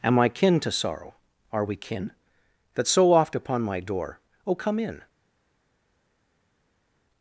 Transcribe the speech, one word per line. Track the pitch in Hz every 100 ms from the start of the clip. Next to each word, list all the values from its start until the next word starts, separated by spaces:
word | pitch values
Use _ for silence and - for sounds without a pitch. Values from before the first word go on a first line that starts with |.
Am | 120 123
I | 120
kin | - 190 170
to | -
Sorrow? | - 95 78 - _ _ _ _
Are | 110
we | 104
kin? | 98 - 101 101 _ _ _ _ _ _
That | - 123
so | - 180
oft | 170 156
upon | 131 - 123
my | 107 92
door | 92 92 76 - _ _ -
Oh, |
come | 180 214 214
in! | 214 - - _ _ _ _ _ _ _ _ _ _ _ _ _ _ _ _ _ _ _ _ _